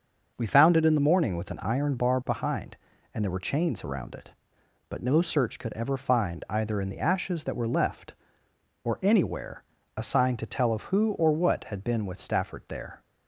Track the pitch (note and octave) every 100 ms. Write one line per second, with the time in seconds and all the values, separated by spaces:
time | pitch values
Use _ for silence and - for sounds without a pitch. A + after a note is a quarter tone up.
0 | _ _ _ - A2+ C#3 E3 E3 D#3+ D#3
1 | C#3+ F#3 B2+ F2 F2 C#2 - B2+ D3 B2
2 | B2 B2+ - A#2 C#3+ B2 E2+ - _ _
3 | _ - G2+ F#2 - C#3+ F3 A#2 D2 C2+
4 | A#1 - - _ _ _ _ _ _ -
5 | B2 D3+ F3 D3+ A#2 - B2 G2 A#2+ C3+
6 | - B2 F#2+ E2+ - G#2+ A2 G#2+ F#2+ G2
7 | A#2+ F#3 - E3+ C3+ A#2+ A#2 D3+ G#2+ -
8 | - - _ _ _ _ _ _ A#2+ A2
9 | F#3+ A3 G2+ D#2 A1 - _ _ _ -
10 | - C3+ B2+ B2 A2 - B2 A2 - G3+
11 | A3 - D#3+ D3+ E3+ F2 - G2 A2 A#2
12 | G2+ F#2 - G2 F#2 C2 - C2+ A1+ -
13 | _ _